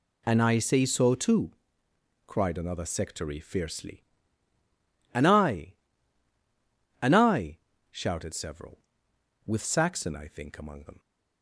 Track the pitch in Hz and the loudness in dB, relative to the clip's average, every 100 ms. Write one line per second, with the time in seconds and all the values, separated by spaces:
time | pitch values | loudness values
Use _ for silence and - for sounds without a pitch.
0 | _ _ 113 113 117 117 - 139 131 - | _ _ 2 4 4 2 2 2 2 4
1 | 123 123 - 226 85 _ _ _ _ _ | 2 4 2 2 2 _ _ _ _ _
2 | _ _ _ - 92 85 87 87 85 - | _ _ _ -2 0 0 -4 -6 -6 -4
3 | 98 - 80 73 - 98 82 - - - | -4 -4 -6 -8 -6 -4 -4 -8 -12 -16
4 | _ _ _ _ _ _ _ _ _ _ | _ _ _ _ _ _ _ _ _ _
5 | _ 123 156 214 170 90 92 _ _ _ | _ 2 4 6 4 -2 -8 _ _ _
6 | _ _ _ _ _ _ _ _ _ _ | _ _ _ _ _ _ _ _ _ _
7 | 123 190 233 165 80 76 _ _ _ - | 2 4 4 2 -4 -12 _ _ _ -8
8 | 107 85 80 - 80 78 - - _ _ | -4 -4 -8 -10 -12 -12 -18 -20 _ _
9 | _ _ _ _ - 107 - - 170 - | _ _ _ _ -4 -4 0 0 0 -2
10 | 90 73 78 - 73 - 76 73 71 - | -8 -8 -12 -14 -14 -12 -14 -14 -16 -20
11 | _ _ _ _ | _ _ _ _